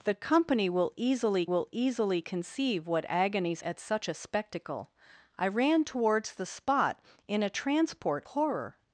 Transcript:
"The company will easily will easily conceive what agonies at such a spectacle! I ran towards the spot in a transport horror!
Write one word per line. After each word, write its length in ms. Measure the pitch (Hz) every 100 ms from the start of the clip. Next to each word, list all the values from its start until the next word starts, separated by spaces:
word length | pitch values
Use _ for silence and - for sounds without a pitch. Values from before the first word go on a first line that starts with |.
"The 120 | -
company 540 | 202 - 330 330 240 190
will 240 | 180 175
easily 500 | - 240 262 220 196
will 240 | 170 175 -
easily 500 | 220 262 240 202 180
conceive 680 | - 180 175 - 269 190 165
what 200 | 165 -
agonies 540 | 175 196 202 170 165
at 160 | 175 170
such 280 | - 214 185
a 60 |
spectacle! 800 | 160 - 208 214 170 - 131 - _ - - _ -
I 80 | 190
ran 360 | 208 277 320
towards 520 | 302 254 220 214 -
the 100 | -
spot 540 | 185 - - 277 156 - - - -
in 140 | 208
a 80 | 202
transport 720 | - 277 302 320 - 165 147 -
horror! 500 | 285 302 180 113 - _